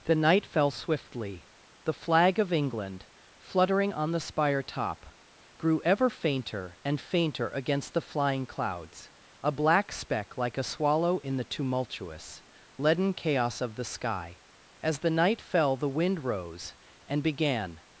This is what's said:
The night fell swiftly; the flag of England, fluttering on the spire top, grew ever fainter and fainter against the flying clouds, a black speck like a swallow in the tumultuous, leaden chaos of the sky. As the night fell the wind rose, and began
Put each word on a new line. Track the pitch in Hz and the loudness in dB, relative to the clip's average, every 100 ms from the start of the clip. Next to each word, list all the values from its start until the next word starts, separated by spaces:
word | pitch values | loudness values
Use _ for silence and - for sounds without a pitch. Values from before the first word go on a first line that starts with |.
The | - | 2
night | 156 156 190 - | 4 6 4 2
fell | 160 143 | 2 2
swiftly; | - - 151 - 123 104 90 - - - - | 0 -2 -4 -4 -8 -8 -8 -16 -20 -20 -6
the | - | -6
flag | 147 - 165 180 190 | -4 2 6 6 4
of | 185 | 2
England, | 165 143 117 98 92 - - - - | 2 2 -2 -6 -8 -14 -20 -20 -20
fluttering | - 185 185 196 202 | -2 2 4 4 0
on | 170 156 | 0 -2
the | 170 | -2
spire | - - 147 139 | -2 0 2 0
top, | - 143 107 85 - - - - - - | -2 -4 -4 -4 -12 -20 -20 -20 -20 -4
grew | 160 160 | 0 2
ever | 170 202 254 | 2 4 2
fainter | - 160 135 120 104 90 - | 2 0 0 -4 -6 -8 -6
and | 143 147 | -2 -2
fainter | - 175 165 - 117 | 0 0 0 0 -4
against | 135 131 143 - | -2 -2 -2 0
the | 170 | -4
flying | - 151 143 135 127 | -2 0 0 0 -4
clouds, | - 113 90 80 - - - - - | -4 -4 -4 -10 -16 -20 -20 -20 -4
a | 147 | -4
black | 143 151 180 - | 2 4 4 2
speck | - - 120 101 - | -10 -4 -4 -4 -4
like | 123 135 | -4 -2
a | |
swallow | 127 - 147 156 170 180 | -6 -2 2 2 2 -2
in | 139 131 | -2 -4
the | |
tumultuous, | 120 - 135 127 127 - 90 80 - - - - - - | -4 -4 -2 -2 -4 -8 -10 -10 -14 -18 -20 -20 -20 0
leaden | 147 165 196 | 2 2 0
chaos | 185 165 139 120 - | 0 0 2 0 -2
of | 120 | -6
the | 110 | -4
sky. | 120 - 117 98 87 90 - - - - | -8 -6 -4 -4 -8 -16 -20 -20 -20 -6
As | 160 147 | -4 0
the | 170 | 0
night | 160 175 226 | 4 2 2
fell | - 175 143 131 | 0 2 2 2
the | 143 | 0
wind | 135 180 185 | 0 0 0
rose, | 127 101 87 85 - - - - - | -2 -4 -6 -10 -14 -16 -20 -20 -4
and | 143 | 0
began | 151 143 151 120 92 82 - - | 0 0 0 0 -2 -8 -20 -20